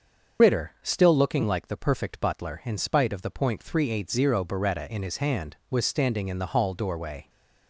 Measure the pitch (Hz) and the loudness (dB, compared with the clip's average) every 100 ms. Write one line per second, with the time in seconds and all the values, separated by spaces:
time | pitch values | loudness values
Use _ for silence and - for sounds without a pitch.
0 | _ _ _ _ 226 92 78 _ - - | _ _ _ _ 6 6 -4 _ -8 4
1 | 180 151 139 143 110 98 - - - 135 | 6 6 4 2 0 -2 -4 -4 -2 -2
2 | 104 - 95 - 85 78 123 104 - 151 | -4 -2 -4 -2 -8 -8 -8 -6 0 2
3 | 123 95 95 - 131 107 - 160 139 110 | 2 -2 -8 -4 -4 -4 -4 -2 -2 -2
4 | 92 120 139 110 87 98 101 90 - 113 | -2 0 2 2 -2 -2 -2 -2 -6 -6
5 | 92 - 143 117 76 - _ 127 - - | -6 -4 -2 -2 -4 -12 _ -2 -2 0
6 | 131 107 95 92 92 127 98 92 101 85 | 0 0 -4 -4 -2 0 0 -2 -4 -4
7 | 82 71 - _ _ _ | -6 -10 -14 _ _ _